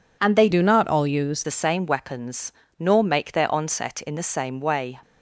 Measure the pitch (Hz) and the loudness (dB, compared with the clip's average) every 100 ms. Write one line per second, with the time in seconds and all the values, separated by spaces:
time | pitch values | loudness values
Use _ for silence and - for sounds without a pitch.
0 | _ _ 208 208 214 175 185 220 - 156 | _ _ 2 6 6 6 4 4 4 0
1 | 147 143 143 151 151 - 160 175 170 135 | 2 0 -2 -4 -6 -4 -2 -2 -2 -4
2 | - 127 120 123 - _ _ _ 165 214 | -4 -10 -8 -10 -12 _ _ _ 2 4
3 | 208 147 - 160 151 156 156 - - - | 4 0 0 -2 0 -2 -4 -6 -8 -8
4 | - 151 180 156 131 131 147 143 127 127 | -8 -8 -6 -6 -6 -4 -2 -2 -4 -12
5 | _ _ | _ _